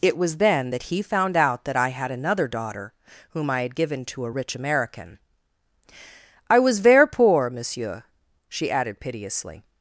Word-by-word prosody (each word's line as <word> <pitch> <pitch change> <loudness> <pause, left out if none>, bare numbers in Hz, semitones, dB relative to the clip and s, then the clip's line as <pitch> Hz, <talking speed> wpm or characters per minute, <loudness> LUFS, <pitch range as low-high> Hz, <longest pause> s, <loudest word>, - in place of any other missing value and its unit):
It 185 - +2
was 170 -3 -2
then 170 -12 +2
that 125 -1 -6
he 180 +4 -4
found 190 -3 -1
out 140 -6 +2
that 135 -2 -5
I 125 +1 +2
had 130 0 -6
another 155 +6 -2
daughter, 110 -3 -9 0.4
whom 155 -4 -5
I 130 -1 -1
had 125 +1 -7
given 150 -5 -3
to 125 +3 -8
a 115 - -6
rich 130 +2 -6
American. 140 +3 -4 1.3
I 235 - +8
was 250 -4 +3
ver' 255 +7 +9
poor, 190 - +4
monsieur," 120 -1 -8 0.4
she - - -5
added 110 -5 -3
piteously. 110 -6 -8
135 Hz, 170 wpm, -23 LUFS, 125-180 Hz, 1.3 s, ver